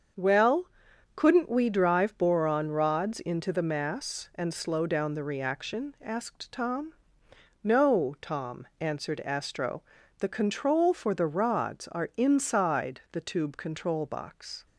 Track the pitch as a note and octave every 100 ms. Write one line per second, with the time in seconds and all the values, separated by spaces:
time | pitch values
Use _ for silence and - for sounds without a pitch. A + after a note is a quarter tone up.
0 | _ - F#3 G3+ A3+ D#4+ F4+ _ - -
1 | _ - D#4 F4 D4+ A#3+ A#3+ G3+ F3+ F3
2 | G#3 _ F3 F3 D#3 D3+ D3+ D3+ D#3 D#3
3 | G#3 A3 - E3+ F#3+ F3+ E3 D3+ D3 A3+
4 | - - - - F3 D#3+ - D#3+ E3 D#3
5 | D3+ D3+ C#3+ C#3 C3 C3+ - A3 C#4+ -
6 | - A3+ - _ - - A#3+ C4 D#4 _
7 | _ _ _ - _ _ G#3 A#3+ D4 A3
8 | C3+ D3 - D3+ B2 B2 C3 _ D#3+ D3
9 | - D3+ - C#3+ - - C3 - _ -
10 | _ _ G3 - G#3 - C#4 D#4+ F4 F4
11 | A3 F#3 E3 D#3+ A#3 G3 A2 - - E3+
12 | E3 - C4 C#4+ - G#3+ F3+ C#3 C3 C3
13 | _ E3 - F3+ D3 - E3 D#3 F3+ D#3+
14 | D3+ - - - - - _